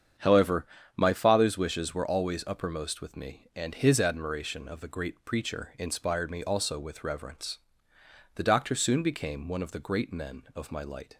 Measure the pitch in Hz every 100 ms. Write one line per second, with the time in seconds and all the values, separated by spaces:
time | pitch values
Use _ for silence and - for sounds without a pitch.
0 | _ _ 98 101 90 87 - - - -
1 | 92 92 113 110 110 95 87 - 80 90
2 | - 95 90 87 - 98 90 80 76 -
3 | - - 67 - _ - 82 - 135 127
4 | 87 80 78 76 76 80 69 82 80 -
5 | 87 - - 113 - - - - 87 -
6 | 90 85 85 87 - 101 - 76 76 -
7 | 76 76 67 - - - _ _ _ _
8 | - - _ - 107 113 - 131 - 135
9 | 165 147 78 71 85 90 87 - - 98
10 | - 85 69 65 - 87 76 76 71 67
11 | -